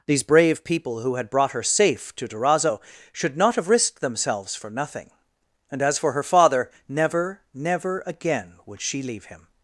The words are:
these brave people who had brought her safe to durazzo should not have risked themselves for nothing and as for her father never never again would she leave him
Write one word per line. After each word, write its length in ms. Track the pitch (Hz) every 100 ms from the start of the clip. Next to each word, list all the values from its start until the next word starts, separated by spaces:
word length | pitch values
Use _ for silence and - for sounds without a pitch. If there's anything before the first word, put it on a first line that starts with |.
| -
these 160 | 143
brave 400 | - 156 170 156
people 380 | - 170 135 113
who 140 | 127
had 140 | 127 113
brought 220 | 135 139
her 120 | 123
safe 520 | 107 - 202 113 -
to 120 | - 120
durazzo 540 | 107 131 156 160 104 - - -
should 240 | - 165 139
not 200 | 208 233
have 120 | 170
risked 320 | 233 - -
themselves 560 | 139 110 139 107 95 -
for 140 | 107
nothing 400 | 113 147 110 76 _ _ _ _ _ _
and 120 | 135
as 160 | 139 147
for 140 | 156
her 120 | 131
father 460 | 135 180 165 131 117 _ -
never 540 | 143 156 170 180 202 _
never 480 | 131 156 180 190 185 -
again 480 | 165 165 131 87 87 -
would 140 | 101
she 220 | - 135
leave 240 | 131 107 -
him 240 | 87 80 _